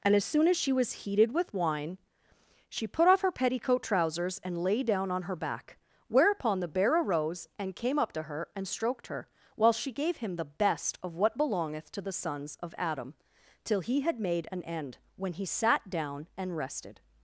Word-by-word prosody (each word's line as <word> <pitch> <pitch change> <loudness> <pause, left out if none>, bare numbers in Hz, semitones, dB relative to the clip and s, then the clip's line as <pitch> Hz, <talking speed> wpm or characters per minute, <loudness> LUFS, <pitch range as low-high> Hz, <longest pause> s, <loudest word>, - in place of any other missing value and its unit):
And 200 0 +6
as 205 - +4
soon 310 +1 +4
as 360 0 +5
she 275 -5 +2
was 255 -3 0
heated 215 +3 +4
with 345 +4 0
wine, 165 -1 -1 0.7
she 220 - -3
put 335 +8 +4
off 380 +1 +8
her 380 -1 +3
petticoat 255 -2 +1
trousers 175 -1 0
and 175 -2 -3
lay 205 +8 +2
down 195 -6 +1
on 180 0 -1
her 185 0 -4
back; - - -6 0.3
whereupon 245 - +4
the 175 - -2
bear 190 - +3
arose 165 - -1
and 190 -2 -5
came 255 +5 0
up - - +1
to 155 - -3
her 150 +2 -6
and 195 0 -4
stroked 235 +5 -2
her, - - -7 0.3
while 230 +1 +7
she 245 +4 -3
gave 300 +8 -1
him 200 -6 -4
the 165 - -3
best 155 +8 0
of 180 -3 -7
what 215 +5 +2
belongeth 160 - -1
to - - -5
the 195 - -5
sons 145 -4 -4
of 170 -1 -8
Adam 150 -5 -3 0.5
till 210 -3 +1
he 250 +10 0
had 315 -2 0
made 170 -6 -1
an 180 -1 -4
end, 155 -6 -7 0.2
when 190 -2 -4
he 195 +4 -5
sat 225 +1 +2
down 150 -3 -4
and 185 -3 -4
rested. 145 -4 -6
190 Hz, 205 wpm, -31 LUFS, 165-235 Hz, 0.7 s, off